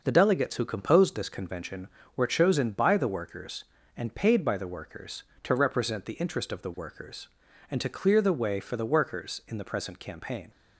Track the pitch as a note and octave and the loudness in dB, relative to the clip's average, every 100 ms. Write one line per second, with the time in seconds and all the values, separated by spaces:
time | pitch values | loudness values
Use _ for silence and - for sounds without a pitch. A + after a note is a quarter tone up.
0 | - B2 G#3 E3+ B2+ - A#2 G2+ - E3+ | 4 4 6 4 0 -2 -4 -4 4 6
1 | F#3 - - - F#2 F2+ - F#2 F#2+ - | 6 2 -6 -6 -6 -6 -8 -10 -12 -18
2 | - - B2 - F3+ D3+ A#2+ G2+ C3 G3+ | -14 -2 -2 4 4 4 0 2 2 4
3 | B2+ F#2+ E2+ F2+ F#2 - - _ _ - | 0 -2 -8 -12 -12 -14 -16 _ _ -6
4 | A#2 - G3+ A#3 C3+ G2 F#2 F2 D#2 - | -6 2 4 4 2 -2 -4 -8 -10 -14
5 | - - - _ - B2+ C#3 B2+ A2+ G#2+ | -14 -14 -16 _ -2 2 4 2 -2 -4
6 | G#2 A2+ F3 - - F#2+ F#2 F2 D#2 - | -8 -6 -4 -4 -6 -6 -8 -8 -12 -12
7 | - - - _ _ - - C3 B2+ - | -16 -16 -18 _ _ -20 -8 -4 -4 0
8 | F#3+ G#3+ G3 D3 A2 G2 - A#2 A2+ D#3 | 4 4 4 0 0 -2 -4 -4 0 2
9 | C3+ F2+ - - - A2+ G2 G#2 G2 F2+ | 0 -6 -10 -14 -10 -10 -4 -6 -6 -10
10 | - E2 - A#2 E2+ _ _ | -12 -12 -8 -10 -10 _ _